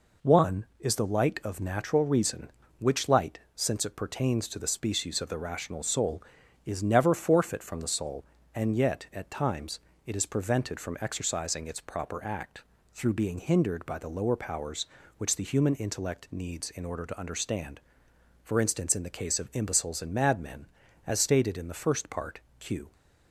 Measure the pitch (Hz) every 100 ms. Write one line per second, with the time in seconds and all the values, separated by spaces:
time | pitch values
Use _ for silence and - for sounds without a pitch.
0 | _ _ 135 170 139 92 - _ 123 -
1 | 98 104 131 - 107 92 92 98 - 151
2 | 147 135 101 - - _ _ _ 113 135
3 | - 131 - - _ - - 104 101 -
4 | 101 - 131 120 - - 87 - 113 98
5 | 85 - 85 82 85 85 - 80 - -
6 | 98 78 - - - _ - 101 101 117
7 | 165 165 - 165 - - - 82 80 -
8 | 76 69 - _ _ 113 110 110 131 -
9 | - 98 - - 143 80 76 - _ _
10 | - 101 - 107 98 123 127 - - 85
11 | 110 - 98 87 80 80 80 - - 85
12 | - 92 107 98 - - _ _ _ -
13 | 120 101 101 87 - 175 117 85 - 78
14 | 80 85 110 120 - 80 73 78 - -
15 | - _ 104 - 98 135 143 139 104 -
16 | 92 85 - 95 90 85 - - 87 85
17 | 85 - 87 80 - 107 76 71 _ _
18 | _ _ _ _ - 113 110 - 85 98
19 | 87 - 87 - 87 127 107 - 87 80
20 | 82 104 139 107 73 69 71 _ - _
21 | - 110 - 135 113 90 85 85 160 135
22 | - - - - _ _ - 180 71 _
23 | _ _ _